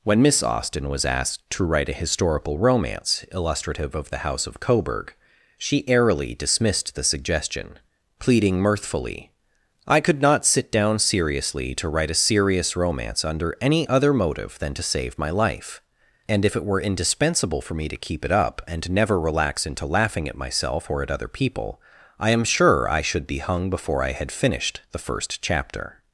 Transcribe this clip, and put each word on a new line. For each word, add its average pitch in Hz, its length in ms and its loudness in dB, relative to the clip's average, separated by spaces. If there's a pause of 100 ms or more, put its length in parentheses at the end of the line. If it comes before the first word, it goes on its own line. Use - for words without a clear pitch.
When 107 200 6
Miss 143 180 6
Austen 60 480 -2
was 69 160 -2
asked 64 460 -2
to - 120 0
write 76 260 2
a - 140 -6
historical 76 540 0
romance 85 760 0
"illustrative 80 640 -2
of 78 160 -6
the - 160 -8
house 67 220 -2
of - 120 -14
Coburg," 78 540 0 (460)
she - 280 -2
airily 101 460 4
dismissed - 640 0
the 69 80 -4
suggestion, - 720 -2 (400)
pleading 101 420 4
mirthfully: 80 720 -2 (540)
"I 151 160 4
could 151 180 0
not 143 240 4
sit - 280 2
down 107 260 2
seriously 71 760 -2
to - 140 -4
write 78 200 0
a 80 140 2
serious 98 520 2
romance 73 480 -2
under 80 380 -2
any 147 260 2
other 135 260 4
motive 78 460 -2
than 71 160 -4
to - 160 -4
save 65 260 -4
my 76 140 -2
life, 98 500 -2 (480)
and 104 160 2
if 101 100 2
it 87 80 -2
were 98 160 0
indispensable 92 800 0
for - 140 -8
me 78 160 -4
to - 160 -8
keep - 180 -4
it 71 80 0
up 90 340 2
and 85 240 -6
never 101 300 2
relax 78 460 0
into 73 200 -6
laughing 87 440 0
at - 80 -10
myself 67 520 -4
or 71 120 -2
at 67 100 -4
other - 160 -4
people - 540 -4 (360)
I 107 120 0
am 117 160 4
sure 90 420 4
I 78 140 2
should 76 260 -2
be 69 120 -2
hung 92 300 -2
before 73 320 -2
I 65 100 0
had 67 200 -6
finished - 480 -2 (120)
the - 80 -8
first - 420 -6
chapter." - 600 -4 (120)